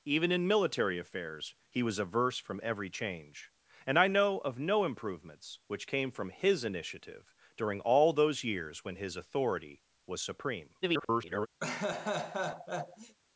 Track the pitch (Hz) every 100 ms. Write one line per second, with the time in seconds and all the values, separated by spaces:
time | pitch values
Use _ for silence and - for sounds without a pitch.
0 | - 147 170 180 180 214 170 131 104 87
1 | 85 95 82 78 - - _ 123 117 101
2 | 92 110 127 - - 98 113 104 98 -
3 | 110 87 73 71 - _ _ - - 160
4 | 196 196 202 196 - 120 156 214 180 110
5 | 107 87 85 76 - - _ 101 - 135
6 | 135 117 95 - 190 185 117 90 - -
7 | - - - _ - - 110 101 113 131
8 | 160 151 151 143 123 95 78 - 101 92
9 | 98 87 - 139 127 87 76 69 _ _
10 | - 90 - - 143 104 76 _ 180 165
11 | - 117 - 202 214 _ 165 247 202 -
12 | 214 190 - 190 170 - - 175 - -
13 | 226 _ _